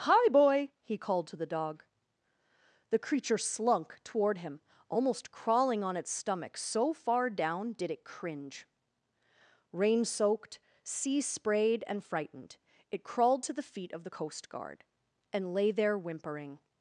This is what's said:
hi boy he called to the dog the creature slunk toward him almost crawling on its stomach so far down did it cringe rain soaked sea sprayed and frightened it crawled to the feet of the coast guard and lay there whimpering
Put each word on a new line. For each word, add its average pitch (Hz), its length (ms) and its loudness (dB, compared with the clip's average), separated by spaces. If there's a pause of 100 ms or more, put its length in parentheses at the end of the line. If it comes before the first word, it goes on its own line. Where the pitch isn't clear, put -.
hi 440 240 8
boy 277 400 6 (120)
he 214 160 -4
called 180 300 -2
to - 80 -12
the 160 100 -4
dog 156 380 -4 (1040)
the 226 80 2
creature 233 400 2
slunk 214 680 0
toward 208 360 0
him 156 200 -10 (300)
almost 247 420 0
crawling 233 520 2
on 185 120 -2
its 165 140 -6
stomach 180 480 -4
so 247 340 0
far 247 380 0
down 180 440 -2
did 175 180 -4
it 151 120 -6
cringe 143 640 -10 (1040)
rain 220 320 2
soaked - 540 0 (260)
sea 277 380 -2
sprayed 214 640 0
and 202 180 -6
frightened - 540 -8 (320)
it 196 140 -8
crawled 254 400 2
to - 100 -8
the 277 100 -6
feet - 300 -12
of 170 120 -12
the 180 60 -10
coast - 420 -10
guard - 340 -12 (500)
and 185 220 -2
lay 202 160 4
there 208 260 2
whimpering 151 640 -8 (220)